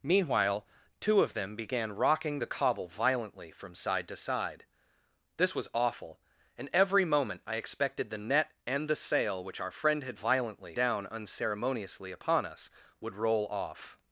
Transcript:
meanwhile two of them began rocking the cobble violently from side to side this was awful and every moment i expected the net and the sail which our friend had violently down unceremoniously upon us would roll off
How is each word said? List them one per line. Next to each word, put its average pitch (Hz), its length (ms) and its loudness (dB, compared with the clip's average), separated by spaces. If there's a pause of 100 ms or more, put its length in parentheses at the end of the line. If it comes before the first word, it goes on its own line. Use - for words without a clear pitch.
meanwhile 127 600 2 (340)
two 214 220 6
of 135 120 2
them 104 220 -4
began 110 400 -2
rocking 147 460 2
the 120 60 0
cobble 104 420 0
violently 104 640 0
from 90 240 -12
side 92 340 -2
to 98 80 -8
side 98 500 -4 (720)
this 180 180 2
was 127 180 -4
awful 117 460 0 (380)
and 135 160 -8
every 190 320 4
moment 135 400 2
i 113 100 -4
expected 123 540 -2
the 107 80 -6
net 131 340 0 (140)
and 147 240 -2
the 151 60 2
sail 107 460 0
which 92 200 -8
our 92 100 -4
friend 151 320 0
had 127 140 -8
violently 110 600 0
down 110 340 0
unceremoniously 107 1040 -4
upon 143 340 0
us 80 240 -10 (300)
would 110 140 -6
roll 107 340 2
off 90 500 -6 (140)